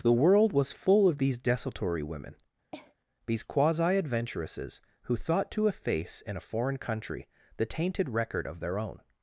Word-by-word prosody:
The 120 +2 +5
world 205 +5 +7
was 140 -3 +2
full 195 +1 +5
of 155 -5 +1
these 135 -2 +1
desultory 115 -8 -1
women, 75 -1 -9 0.9
these 115 -1 -1
quasi 165 +5 +2
adventuresses 120 - -4 0.2
who 120 - 0
thought 165 - -1
to 215 0 +2
efface 85 - -2
in - - -8
a - - -10
foreign 125 +5 -2
country 110 -4 -6 0.3
the - - +1
tainted 175 - -2
record 115 0 -2
of - - -9
their 90 +4 -3
own. 105 -3 -6
125 Hz, 165 wpm, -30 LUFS, 110-170 Hz, 0.9 s, world